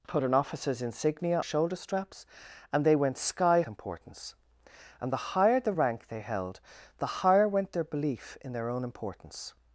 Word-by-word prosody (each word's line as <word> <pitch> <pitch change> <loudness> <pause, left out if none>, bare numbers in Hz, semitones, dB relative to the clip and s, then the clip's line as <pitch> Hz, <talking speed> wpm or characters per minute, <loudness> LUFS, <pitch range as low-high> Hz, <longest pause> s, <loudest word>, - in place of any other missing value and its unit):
Put 150 - 0
an 130 0 +1
officer's 135 -2 0
insignia 155 +8 -1
shoulder 165 +4 0
straps 195 +1 -6 0.5
and 145 +1 +2
they 155 0 +8
went 140 -3 +1
sky 170 -2 +4
importance. 105 - -12 0.7
And 125 +2 -5
the 130 - -4
higher 215 +7 +6
the 220 -4 -1
rank 130 - -1
they 110 -1 -8
held, 95 -4 -6 0.4
the - - -2
higher 195 +3 +5
went 195 -1 -1
their 170 -2 -1
belief 145 -5 -5
in 130 -3 -10
their 115 -1 -4
own 125 +1 -3
importance. 120 - -10
150 Hz, 165 wpm, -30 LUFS, 125-180 Hz, 0.7 s, they